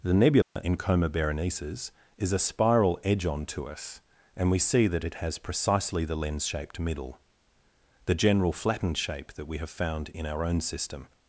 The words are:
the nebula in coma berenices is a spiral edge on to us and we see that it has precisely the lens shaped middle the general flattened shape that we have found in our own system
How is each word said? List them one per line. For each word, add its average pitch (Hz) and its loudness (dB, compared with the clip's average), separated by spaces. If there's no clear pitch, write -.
the 90 2
nebula 117 4
in 87 2
coma 87 2
berenices 78 -4
is 95 0
a 95 0
spiral 110 4
edge 98 2
on 76 -2
to 69 -8
us - -14
and 92 2
we 92 4
see 117 4
that 85 0
it 82 -6
has 82 -6
precisely 92 -2
the 78 -4
lens 76 -4
shaped - -8
middle 73 -6
the 90 2
general 98 4
flattened 101 -2
shape 71 -8
that 73 -10
we 78 -6
have 78 -6
found 78 -4
in 80 -8
our 76 -2
own 85 2
system - -8